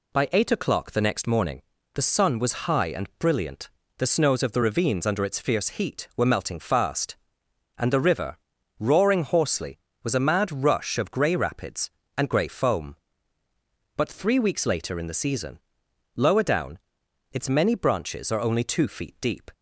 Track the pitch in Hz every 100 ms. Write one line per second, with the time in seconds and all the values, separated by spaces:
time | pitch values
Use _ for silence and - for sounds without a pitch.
0 | _ 139 139 196 233 220 - 98 - 107
1 | 107 - - 117 85 67 _ _ _ -
2 | - - 185 117 123 - - 147 85 71
3 | 101 _ 165 139 76 67 - _ _ -
4 | 131 - 147 131 123 123 113 110 180 95
5 | 107 101 98 - - 110 - - 190 -
6 | - - 123 110 - 82 - 127 90 69
7 | - - _ _ _ _ _ - 120 135
8 | 160 156 71 - _ _ _ _ 107 156
9 | 202 190 147 170 151 - 73 - _ _
10 | 120 131 139 175 208 139 143 120 - -
11 | 98 123 147 175 90 - 69 - - _
12 | _ - 143 110 80 - 127 95 73 73
13 | _ _ _ _ _ _ _ _ _ -
14 | 151 - 196 262 214 175 - 87 - 87
15 | 85 82 143 131 76 - _ _ _ _
16 | _ - 139 202 202 98 67 78 _ _
17 | _ _ _ 127 - 135 196 233 147 95
18 | 78 60 - 110 117 117 120 - 139 -
19 | 82 _ 123 - - -